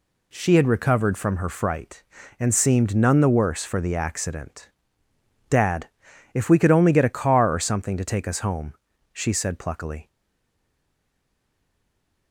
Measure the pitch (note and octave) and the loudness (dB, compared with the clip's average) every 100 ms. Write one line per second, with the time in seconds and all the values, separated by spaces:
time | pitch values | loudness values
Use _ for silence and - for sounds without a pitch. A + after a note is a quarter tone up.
0 | _ _ _ - - E3+ C3 A2+ - B2 | _ _ _ -6 2 4 4 0 2 2
1 | G#2+ F#2+ A2 F#2 F2+ - G2 E2 - - | 0 -2 -4 -4 -6 -4 -4 -4 -10 -20
2 | _ - - _ A#2+ A2 C3+ B2 A2+ G#2+ | _ -20 -20 _ -2 0 2 2 2 2
3 | A#2+ D3 C#3+ A#2 G2 D#2+ - F#2+ F2 E2+ | 4 4 4 2 0 -4 -6 -4 -2 -4
4 | D#2+ - - D#2 C#2 - - _ _ _ | -4 -6 -8 -10 -14 -20 -20 _ _ _
5 | _ _ _ _ _ B2+ G2+ E2+ - _ | _ _ _ _ _ 0 2 -2 -8 _
6 | _ - _ C3 - E3 D#3 D#3+ F3 D3+ | _ -20 _ -6 2 4 6 4 4 4
7 | B2 - C#3 C3 A2 E2+ - G#2 G2+ F#2 | 0 -2 2 2 2 0 -2 -4 -4 -6
8 | F#2+ G#2 F2+ F2 G2+ E2+ D2+ - _ _ | -4 -4 -4 -6 -4 -6 -10 -16 _ _
9 | _ - - G2+ G2 F2 - E2 D#2+ D#2 | _ -8 -4 -2 -4 -6 -8 -8 -10 -10
10 | - _ _ _ _ _ _ _ _ _ | -14 _ _ _ _ _ _ _ _ _
11 | _ _ _ _ _ _ _ _ _ _ | _ _ _ _ _ _ _ _ _ _
12 | _ _ _ | _ _ _